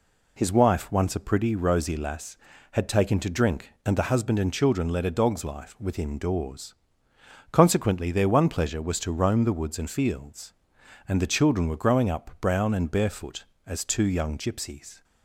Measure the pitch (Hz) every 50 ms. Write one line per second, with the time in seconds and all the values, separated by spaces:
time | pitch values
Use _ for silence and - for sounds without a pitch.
0 | _ _ _ _ _ _ _ - 110 87 95 117 123 117 92 85 - - 104 98
1 | 95 92 - - - - 107 101 113 117 110 95 87 90 87 87 78 85 82 76
2 | 73 73 76 78 - - - _ - - - - - _ - 113 95 - - 107
3 | 95 - 104 92 - 98 82 - 120 107 76 69 - - _ _ _ 104 98 92
4 | 90 - 127 123 104 101 113 101 98 92 - - 139 139 117 90 82 82 87 87
5 | 87 92 80 113 113 120 107 82 - 78 71 71 65 - - _ 98 95 - -
6 | 80 73 71 73 - 90 92 87 71 65 67 69 - - _ _ _ _ _ _
7 | _ _ _ _ - - - - - - - - 170 175 - 175 - 110 95 87
8 | 85 87 85 98 98 98 107 139 165 165 - 92 82 73 76 78 78 85 85 -
9 | - 92 82 82 92 95 107 117 113 117 101 82 78 78 - - 80 76 - -
10 | 139 120 82 67 69 73 - - - - _ _ _ _ _ _ - - - -
11 | _ - 98 92 90 85 - - 143 151 131 98 85 80 80 78 - 113 123 131
12 | 123 98 82 76 - - - - - 95 90 95 104 107 107 95 87 78 - 98
13 | 107 104 - - 85 69 - - - _ _ _ _ 104 87 - - - - -
14 | 107 101 92 85 78 78 76 69 - 120 110 - - - 73 73 - - - -
15 | _ _ _ _